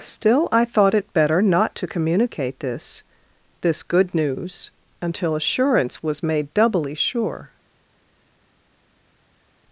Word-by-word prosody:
Still 245 +9 +2
I 230 +1 +4
thought 210 -3 +3
it 210 -1 -1
better 160 +3 +3
not 180 -5 +2
to - - -5
communicate 165 - -1
this 125 -4 -6 0.6
this 165 -2 0
good 180 0 +1
news 160 +3 -3 0.3
until 170 -2 -2
assurance 245 - +1
was 155 0 -4
made 150 -2 -1
doubly 180 -10 +2
sure. 230 +8 -2
175 Hz, 110 wpm, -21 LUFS, 155-215 Hz, 0.6 s, I